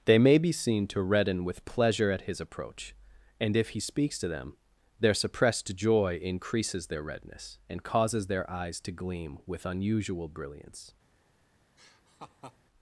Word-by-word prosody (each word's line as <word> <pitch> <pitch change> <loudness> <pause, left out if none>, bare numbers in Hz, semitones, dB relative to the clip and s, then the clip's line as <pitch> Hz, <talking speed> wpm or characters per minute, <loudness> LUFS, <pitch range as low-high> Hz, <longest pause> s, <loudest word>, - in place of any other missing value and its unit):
They 110 - +9
may 135 +6 +9
be 170 +1 +2
seen 115 -10 0
to 100 0 -2
redden 95 -2 +2
with 90 - -6
pleasure 115 -3 +2
at 95 -1 -1
his - - -7
approach, - - -11 0.4
and 110 -2 0
if 115 0 +3
he 110 - -6
speaks 145 +7 -1
to - - -3
them 80 -4 -8 0.4
their - - +5
suppressed 100 - +1
joy 100 -3 +3
increases 95 0 -3
their 80 - -6
redness, 75 -2 -12
and - - -9
causes 110 -3 +1
their 95 -3 -3
eyes 90 -2 -6
to 100 - -9
gleam 85 -5 -8
with - - -9
unusual 95 -2 -2
brilliance. 75 -1 -14
100 Hz, 150 wpm, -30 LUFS, 90-110 Hz, 0.4 s, They